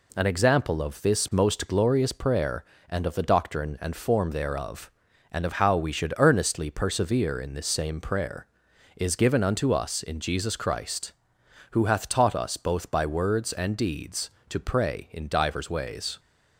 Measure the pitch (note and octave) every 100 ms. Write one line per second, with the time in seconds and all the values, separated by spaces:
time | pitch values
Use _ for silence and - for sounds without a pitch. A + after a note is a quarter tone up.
0 | _ - G2 F2 B2+ C#3 - D#2+ D2 -
1 | G2+ G#2+ - F#2+ G#2 - - F#2 A2+ C3+
2 | B2+ - C3+ A2+ C#2+ A#1 - _ - F2
3 | F2+ F#2+ E2+ F#2 - D#2 D2+ D2 E2 E2+
4 | - A2+ E2+ D2+ C#2+ C#2 A1 - - _
5 | _ _ _ E2 E2+ - G2+ F#2 D#2+ D2+
6 | D#2+ - D3 A#2 - - D#2 - F#2+ -
7 | F2+ B2 F2 B1+ C2+ C#2 - - D#2 D#2
8 | - G2 D#2 - - _ _ _ _ -
9 | F2+ - A#2+ C3+ F#2+ G#2+ C#3 D#2+ - -
10 | - D#2+ - F2+ A2 - - A#1+ - -
11 | - _ _ _ _ - - A#2 A2 A2
12 | - - A#2+ - A#1 - E2+ F2 - D#2+
13 | D#2 D#2+ F#2 A2 A2+ - F#2 G#2+ G2+ C#2+
14 | - - - _ _ - - B2+ F#2 A1+
15 | - - D2+ D#2 D2+ C#2+ - E2 B1+ G1+
16 | - - _ _ _